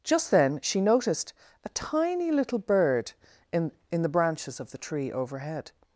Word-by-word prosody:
Just 325 +1 +1
then 140 0 +5
she 195 - +1
noticed 230 +4 +2 0.3
a - - -7
tiny 335 +2 -1
little 255 -5 +1
bird 185 - +2 0.4
in 165 -3 -1 0.2
in 170 -1 0
the 165 - +1
branches 160 -5 0
of 130 - -11
the 135 - -13
tree 140 -4 -5
overhead. 135 +3 -6
165 Hz, 160 wpm, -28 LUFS, -, 0.4 s, then